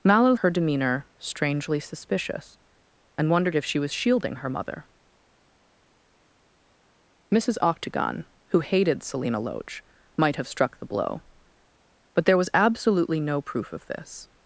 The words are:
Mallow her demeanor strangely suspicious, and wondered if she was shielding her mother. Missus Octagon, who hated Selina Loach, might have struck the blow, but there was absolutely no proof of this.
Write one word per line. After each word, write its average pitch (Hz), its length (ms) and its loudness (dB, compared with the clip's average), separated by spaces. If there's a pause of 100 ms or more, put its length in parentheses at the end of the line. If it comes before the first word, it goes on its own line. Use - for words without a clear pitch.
Mallow 233 320 6
her 185 160 2
demeanor 143 560 0 (120)
strangely 147 640 -2
suspicious, - 760 -6 (600)
and 156 120 2
wondered 175 260 2
if 147 100 0
she - 140 -2
was 143 140 -2
shielding - 440 0
her 131 120 -8
mother. - 360 -8 (2500)
Missus 226 300 2
Octagon, - 640 -2 (240)
who 175 140 4
hated 175 420 0
Selina 123 380 -4
Loach, - 420 -10 (320)
might 156 220 2
have 139 100 -6
struck - 320 -2
the - 60 -12
blow, - 360 -4 (920)
but 175 120 0
there 190 120 6
was 180 160 0
absolutely 196 680 2
no 147 220 -2
proof - 320 -6
of - 140 -12
this. - 420 -12 (160)